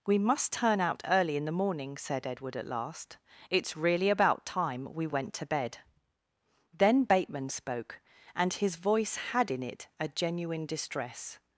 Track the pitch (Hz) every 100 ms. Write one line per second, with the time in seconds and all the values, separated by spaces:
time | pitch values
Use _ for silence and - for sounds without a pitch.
0 | - 202 208 294 - - 233 208 175 -
1 | - 190 170 143 151 170 196 160 135 143
2 | - 135 131 127 131 123 - 120 127 165
3 | - - _ - - 185 - 156 170 175
4 | 196 202 185 - - 185 165 127 135 160
5 | 160 143 135 - 147 151 120 - _ _
6 | _ _ _ _ _ _ _ 160 196 262
7 | 247 190 - 143 135 - - 123 - -
8 | _ - - - 180 - 202 165 185 220
9 | 214 - - 247 254 127 123 - - _
10 | 156 - 170 175 170 160 156 156 - 147
11 | 123 - - - _